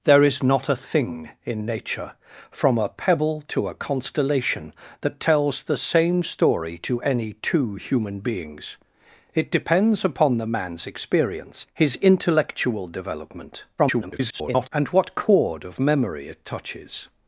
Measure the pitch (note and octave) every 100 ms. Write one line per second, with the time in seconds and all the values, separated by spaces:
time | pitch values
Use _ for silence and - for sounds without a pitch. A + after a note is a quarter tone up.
0 | - C#3+ D3 C3+ C3 C3+ - B2+ - D#3
1 | A2 E2 D#2+ - - G#2+ G#2+ A2+ - -
2 | F2+ - _ - - - C#3 A#2 G#2 -
3 | - D#3+ D#3 D#3 - - G2 E2+ - C3+
4 | - - C#3 C#3+ - - D#2+ - - -
5 | C#3+ - - D3+ C#3+ - - C3+ - E3
6 | E3+ F3+ F3 - E3 G2+ E2 E2+ - A#2+
7 | D3 B2 A2 - - E3 A#2 G2 - C3
8 | G#2+ G2+ A2 G#2 D#2 D2+ - - _ _
9 | _ _ _ - D#3 D#3+ - F3 A3 G#3+
10 | F3+ - D3 A#2 A2+ A2+ F#2 E2+ G#2 -
11 | - E3+ A#2 E2 - - - - D3+ A#2+
12 | F#3+ F#3 F3+ D#3 - - B2+ G#2+ F2+ E2+
13 | F#2 D#2 D2+ F2 D2 - - - C#3 B2
14 | - - B2 - D2+ C3 - D3 C#3+ F3+
15 | - - - F#3+ G2+ D#2+ F2+ - C#3 D3+
16 | A2 D2+ C#2+ - - A2+ - - D2 -
17 | - _